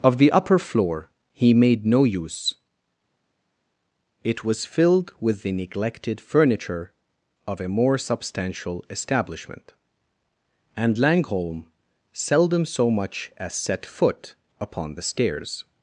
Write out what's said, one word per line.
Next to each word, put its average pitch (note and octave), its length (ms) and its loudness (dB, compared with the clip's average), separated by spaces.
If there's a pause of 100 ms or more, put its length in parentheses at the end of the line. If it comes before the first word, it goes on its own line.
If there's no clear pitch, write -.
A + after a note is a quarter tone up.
Of B2 140 4
the C#3+ 140 6
upper F#3 260 4
floor F2 540 -2 (220)
he A#2+ 200 4
made A#2 320 4
no A#2+ 180 4
use; F#2+ 520 -4 (1700)
it A2+ 220 -4
was A2+ 200 -2
filled F3 540 2
with A2 240 -2
the G2 80 -4
neglected G2+ 720 -6
furniture G#2+ 720 0 (540)
of G2 120 -6
a F#2 80 -6
more A#2+ 300 2
substantial F#2 920 -6
establishment, - 840 -6 (1040)
and A2 220 0
Langholm G2+ 680 0 (480)
seldom E3+ 520 0
so A#2+ 260 0
much G2+ 460 -4
as F2+ 180 -10
set - 300 -4
foot - 500 -2 (260)
upon D#2+ 320 -8
the D#2 80 -12
stairs. E2 640 -4 (200)